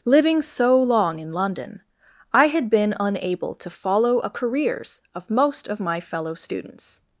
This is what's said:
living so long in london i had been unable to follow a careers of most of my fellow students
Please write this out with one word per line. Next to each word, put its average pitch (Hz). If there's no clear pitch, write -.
living 302
so 254
long 208
in 160
london 180
i 277
had 294
been 208
unable 196
to -
follow 220
a 208
careers 254
of -
most 269
of 208
my 170
fellow 160
students -